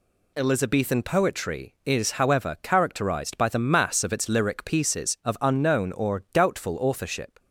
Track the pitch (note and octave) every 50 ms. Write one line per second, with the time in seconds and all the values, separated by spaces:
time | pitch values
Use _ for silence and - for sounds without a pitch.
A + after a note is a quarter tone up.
0 | _ _ _ _ _ _ _ D3 C3 C3 C3+ B2+ C#3 A2+ - C#3 B2+ - C3 A#2+
1 | - - - F#3+ G3 E3+ - - - F2 D#2+ C2+ C2 - _ _ _ C3+ C3+ A#2+
2 | G#2+ - - - C3+ B2+ C#3+ C3 - F2 D2+ _ - - F#3 F#3 F3 A#2+ - -
3 | G#2 F#2+ E2+ D2 C#2+ - - - A#2 A2+ - A#2 A#2 C3 E3 E3+ A2+ - - -
4 | - F#2 A2 G#2+ - - A2 A2+ G#2+ G#2 - - - - - D#3+ D3 - - F2+
5 | C2+ - - _ _ A2+ A2 - - C3+ C3+ C3+ C#3+ D#3+ D#3 A#2 F#2+ F#2 - F#2+
6 | G#2+ G#2 G2+ F#2+ - _ - D#3+ F3 F#3 - - - F#2+ E2 - B2+ C3+ C3 -
7 | - E2+ - - C#2 - _ _ _ _